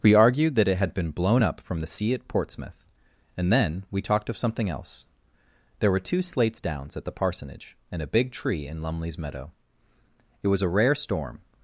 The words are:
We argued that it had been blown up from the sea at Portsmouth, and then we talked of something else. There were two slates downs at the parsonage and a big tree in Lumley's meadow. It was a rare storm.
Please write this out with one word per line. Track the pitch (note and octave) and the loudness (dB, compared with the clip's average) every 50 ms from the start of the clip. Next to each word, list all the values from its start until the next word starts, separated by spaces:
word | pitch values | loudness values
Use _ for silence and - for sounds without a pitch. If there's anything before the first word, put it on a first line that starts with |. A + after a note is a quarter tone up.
We | - G#2+ G#2 | 8 8 8
argued | G#2 A2 B2 B2+ C#3+ D#3 D#3+ C#3 | 10 8 6 6 2 0 2 2
that | A2+ G2+ | 2 2
it | F#2+ F#2 | 4 2
had | F2+ G#2 F2 - | 2 0 -2 0
been | F#2 E2+ D#2+ | -4 -4 -4
blown | D2 - F2 F#2+ A2+ C3 | -2 0 2 2 4 4
up | B2+ B2+ B2+ - | 2 0 -2 -4
from | - - F2 E2 | -8 -6 -6 -4
the | D#2+ | -2
sea | - - - G#2 A2 B2+ | -2 -2 0 0 0 -2
at | B2 _ | -4 _
Portsmouth, | - - G2+ E2 - - - - F2+ - _ _ _ _ _ _ _ _ _ _ _ _ | -4 -2 -2 -2 -2 -8 -12 -12 -14 -14 _ _ _ _ _ _ _ _ _ _ _ _
and | - F2+ F2+ | -2 0 2
then | A2 C3+ A2 D#2 D#2+ F#2 F#2+ _ | 4 2 2 0 -2 -6 -10 _
we | - G2 | -6 -6
talked | - - G#2+ G#2+ - - | 0 0 0 0 0 -4
of | A2+ | -6
something | - - A2+ A2+ - A2+ F#2+ | -2 -4 -4 -2 -2 -4 -4
else. | D#2 C2 - - - - - _ _ _ _ _ _ _ _ _ _ _ _ _ _ _ | -4 -6 -6 -6 -8 -8 -8 _ _ _ _ _ _ _ _ _ _ _ _ _ _ _
There | A2+ G2+ | 2 2
were | F#2 F#2+ | 2 2
two | - - F#3 F#3 | 0 0 -2 0
slates | F3+ - - C3 A#2 A2+ - - | 0 0 0 0 0 0 0 -4
downs | - E2+ D2+ C#2 C#2 C#2+ - | -4 -4 -4 -4 -6 -8 -10
at | D2+ - | -8 -8
the | - | -8
parsonage | - - F#2+ F#2 F2 - D2+ C2+ - - - - _ _ _ _ | -4 -2 -2 -2 -2 -4 -10 -12 -12 -16 -18 -20 _ _ _ _
and | F#2 E2+ | -6 -6
a | D#2 | -4
big | D2 - A2+ C3 B2+ | 0 2 0 0 0
tree | - - - C#3 G2 D2+ C#2+ | -6 -6 -4 -2 -4 -2 -4
in | C2+ D#2+ D#2+ | -8 -8 -6
Lumley's | D#2+ D#2+ E2 E2 E2 E2 D#2 | -4 -4 -4 -4 -4 -6 -6
meadow. | E2+ D#2 D2 C#2+ C#2 C2+ C#2+ _ _ _ _ _ _ _ _ _ _ _ _ _ _ _ _ _ _ | -6 -8 -8 -8 -10 -12 -14 _ _ _ _ _ _ _ _ _ _ _ _ _ _ _ _ _ _
It | - | 0
was | G2 G2 F2+ | 0 2 2
a | F#2+ | 2
rare | F2 F2 G2+ A2+ C3 C#3+ | 2 2 2 4 2 2
storm. | - - - G#2 E2 D2 B1 A#1 - _ _ _ _ | 0 -2 -4 -2 -4 -4 -6 -10 -16 _ _ _ _